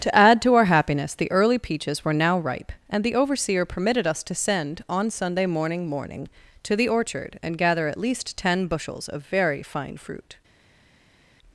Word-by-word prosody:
To - - -1
add 215 +2 +9
to 245 +1 +5
our 230 -1 +7
happiness, 150 -5 +2
the - - -4
early 215 +7 +4
peaches 150 -6 -5
were 155 - 0
now 165 +4 +3
ripe, 165 - -6 0.2
and 210 0 -1
the 235 0 -1
overseer 245 -8 +1
permitted 220 +6 -1
us 160 -1 -2
to 185 - -8
send, 170 -5 -2
on 195 +5 -1
Sunday 185 -2 -2
morning 170 0 -3
morning, 140 -3 -8 0.4
to 210 - 0
the 240 +2 +2
orchard, 230 0 -3
and 165 - -6
gather 170 -2 +2
at 150 - -6
least 245 +5 -4
ten 185 0 0
bushels 165 -4 -6
of 145 - -10
very 170 -1 0
fine - - -9
fruit. - - -15
180 Hz, 180 wpm, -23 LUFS, 160-220 Hz, 0.4 s, add